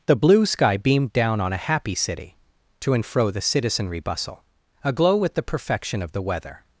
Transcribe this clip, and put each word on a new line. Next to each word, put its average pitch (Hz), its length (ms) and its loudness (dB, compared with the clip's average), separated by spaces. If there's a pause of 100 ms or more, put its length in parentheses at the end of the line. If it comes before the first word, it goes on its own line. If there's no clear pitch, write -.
The 151 80 6
blue 196 320 6
sky 104 300 2
beamed 135 360 0
down 113 260 2
on 92 140 -2
a 92 40 -4
happy 147 360 -4
city. - 420 -6 (440)
To 139 140 0
and 117 120 0
fro 117 240 0
the 98 120 -4
citizenry 104 580 -2
bustle, - 440 -8 (400)
aglow 160 320 2
with 202 200 0
the - 80 -2
perfection - 580 -4
of 85 100 -6
the 101 120 -6
weather. 90 420 -6 (140)